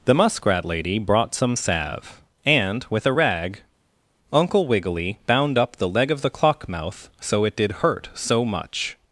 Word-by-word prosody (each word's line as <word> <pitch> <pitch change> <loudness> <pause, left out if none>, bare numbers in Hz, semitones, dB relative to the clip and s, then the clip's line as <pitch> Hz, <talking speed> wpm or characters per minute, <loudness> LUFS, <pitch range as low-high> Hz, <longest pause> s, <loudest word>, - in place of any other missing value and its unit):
The 125 - +6
muskrat 105 - +2
lady 85 +4 -3
brought 110 +2 +1
some 120 -2 0
salve, 80 -9 -3 0.2
and, 100 +7 +3
with 110 +2 -2
a 135 - +3
rag, 100 - 0 0.7
Uncle 180 +5 +3
Wiggily 95 -3 -2
bound 135 +2 +2
up 120 +1 +1
the 95 - -1
leg 120 - +1
of 150 -3 -1
the 135 - 0
clock 155 +3 +1
mouth 85 -4 -9
so 105 0 0
it 105 - -2
did 105 -2 0
hurt - - -1
so 120 0 0
much. 100 -7 -4
110 Hz, 170 wpm, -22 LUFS, 95-135 Hz, 0.7 s, The